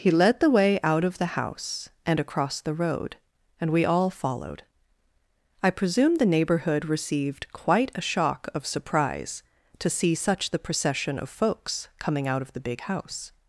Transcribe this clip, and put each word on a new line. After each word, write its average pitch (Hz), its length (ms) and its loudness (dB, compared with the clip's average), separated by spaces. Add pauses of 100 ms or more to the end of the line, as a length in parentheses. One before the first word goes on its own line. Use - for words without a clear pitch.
He 196 80 4
led 175 300 6
the 320 100 6
way 202 320 4
out 160 220 2
of 180 160 -2
the 175 180 -2
house - 520 -8 (180)
and 160 120 2
across 143 400 -2
the 156 140 -4
road, 160 440 -4 (420)
and 165 100 -2
we 165 160 4
all 180 240 2
followed. 120 540 -6 (1000)
I 190 80 4
presume 240 460 2
the 294 100 4
neighborhood 160 600 2
received 147 680 -4
quite 220 400 0
a - 80 -6
shock - 540 -2
of 151 100 -6
surprise 135 760 -4 (340)
to 170 140 -2
see 170 240 2
such - 340 -2
the - 80 -4
procession 147 600 -2
of - 100 -8
folks - 580 -4 (120)
coming 143 280 -2
out 135 140 -2
of 131 120 -12
the 123 60 -8
big 123 220 -8
house. - 540 -8 (140)